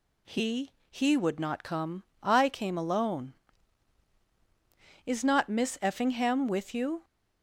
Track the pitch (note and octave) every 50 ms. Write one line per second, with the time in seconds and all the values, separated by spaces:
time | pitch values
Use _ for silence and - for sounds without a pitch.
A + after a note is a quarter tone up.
0 | _ _ _ _ _ - - - A3 A3 A3+ B3 C#4 - _ _ _ _ - -
1 | C4 C#4 D4+ C#4 F#3 D#3+ D3+ D#3 D#3+ D3+ D3+ - - - F3 D#3+ D#3+ D#3+ E3+ F#3
2 | - _ _ _ - G3 A3 B3+ C4+ C#4 C4 - G#3+ F#3+ F3+ E3+ E3 E3 F3 G#3
3 | A#3 A3 F#3 C#3+ B2 C3+ C3+ _ _ _ _ _ _ _ _ _ _ _ _ _
4 | _ _ _ _ _ _ _ _ _ _ _ _ _ _ _ _ _ - - -
5 | _ - B3+ A3+ - C4+ C#4 C#4+ - - G#3+ A3+ B3 B3+ - - - G3 - -
6 | A#3+ B3+ B3 A#3 A#3+ A#3+ B3+ C4+ C#4 A#3 F#3 G3 G3+ - - A#3 B3 C#4 D#4+ E4+
7 | _ _ _ _ _ _ _ _